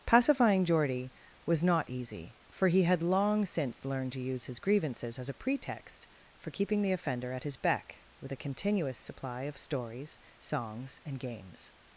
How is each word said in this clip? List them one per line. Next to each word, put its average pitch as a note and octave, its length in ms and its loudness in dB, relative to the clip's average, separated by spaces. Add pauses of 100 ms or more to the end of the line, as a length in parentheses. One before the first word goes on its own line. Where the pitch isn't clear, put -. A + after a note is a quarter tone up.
Pacifying A#3 600 6
Geordie C#3 460 2 (340)
was D#3+ 180 2
not F3 260 2
easy, A#2 460 -6 (140)
for - 180 0
he F3+ 160 6
had E3+ 180 2
long G3+ 440 2
since C#3 400 -2
learned C3+ 280 -2
to B2+ 80 -6
use B2+ 240 -2
his B2+ 140 -6
grievances D#3 580 0
as B2+ 120 -4
a C#3 40 -4
pretext - 760 -4 (300)
for - 140 -8
keeping G#3 300 0
the G3 100 2
offender B2+ 420 -2
at B2+ 120 -6
his C#3+ 120 -2
beck - 440 -2 (200)
with C3+ 120 -6
a C3+ 40 -2
continuous D3 640 -2
supply B2+ 460 -4
of D3 120 -6
stories, B2 600 -4 (220)
songs B2 680 -2
and C3+ 140 -4
games. G#2 520 -6 (240)